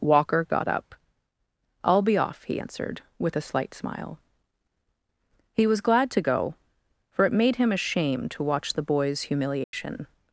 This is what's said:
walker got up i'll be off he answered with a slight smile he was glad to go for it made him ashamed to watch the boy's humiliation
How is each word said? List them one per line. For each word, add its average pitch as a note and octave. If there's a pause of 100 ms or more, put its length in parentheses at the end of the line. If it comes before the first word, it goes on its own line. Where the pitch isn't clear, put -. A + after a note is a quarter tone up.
walker D3+
got -
up - (880)
i'll G3
be G3+
off -
he -
answered - (160)
with E3+
a D#3
slight -
smile - (1300)
he A3
was G#3+
glad A#3+
to F3+
go C3 (560)
for G3
it -
made A#3+
him A#3
ashamed D#3
to D3
watch C#3+
the D3
boy's C#3+
humiliation C#3 (260)